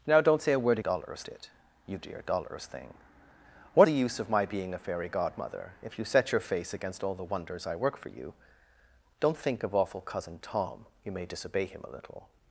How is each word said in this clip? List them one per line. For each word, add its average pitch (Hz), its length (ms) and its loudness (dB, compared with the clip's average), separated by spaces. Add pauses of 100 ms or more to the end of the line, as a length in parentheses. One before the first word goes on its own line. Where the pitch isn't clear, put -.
Now 156 120 10
don't 156 220 6
say 147 140 2
a 135 60 4
word 120 240 4
dolorous - 440 -4
it, - 220 -16 (380)
you 95 100 -6
dear - 280 -12
dolorous 85 400 -2
thing. - 280 -12 (800)
What 180 140 10
the 160 100 10
use 127 260 0
of 104 100 -4
my 104 160 4
being 92 300 -4
a 87 40 -6
fairy 87 300 -4
godmother, 90 640 -4 (100)
if 113 160 -10
you 110 60 -4
set 127 260 2
your 113 100 2
face 87 340 -4
against 95 280 -8
all 98 120 -4
the 92 100 -10
wonders 87 420 -6
I 85 100 -4
work 127 200 -2
for - 140 -12
you? 64 240 -12 (840)
Don't 156 180 4
think 127 260 -2
of 98 120 -4
awful 95 280 2
cousin 85 400 -8
Tom; - 420 -4 (200)
you 104 60 -6
may 90 140 -6
disobey 92 400 -4
him 82 200 -10
a - 60 -14
little." - 380 -16 (220)